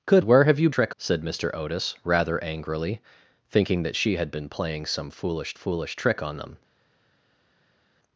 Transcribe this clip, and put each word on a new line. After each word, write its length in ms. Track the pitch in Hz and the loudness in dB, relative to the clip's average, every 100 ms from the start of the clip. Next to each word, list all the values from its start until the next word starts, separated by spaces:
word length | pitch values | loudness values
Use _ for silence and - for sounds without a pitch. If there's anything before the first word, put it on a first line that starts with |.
| - | 6
'Good 160 | 190 | 6
where 200 | 107 127 | 8 6
have 140 | 143 143 | 6 4
you 120 | 160 | 2
trick?' 280 | 131 113 - | 2 -2 -4
said 260 | - 85 | -2 -2
Mister 320 | 82 - 82 | -2 -4 -6
Otis, 400 | - 78 87 - - 87 | -4 -6 -4 -6 -6 0
rather 360 | 87 82 82 | 2 2 -2
angrily, 600 | 82 80 78 78 85 107 _ _ _ _ _ | -4 -8 -6 -4 -4 -6 _ _ _ _ _
thinking 320 | 110 95 90 | 2 4 0
that 140 | 80 - | 0 -2
she 200 | 110 87 | 0 0
had 160 | 76 | -2
been 160 | 76 73 | -6 -8
playing 380 | - 85 78 76 | -6 -4 -4 -6
some 240 | - 71 | -8 -8
foolish 440 | - 92 80 71 | -6 -4 -4 -6
foolish 420 | - 101 85 76 | -8 -6 -4 -6
trick 280 | - 123 - | -2 -2 0
on 140 | 76 73 | -6 -8
them. 200 | - - _ _ _ _ _ _ _ _ _ _ _ _ _ _ _ | -12 -16 _ _ _ _ _ _ _ _ _ _ _ _ _ _ _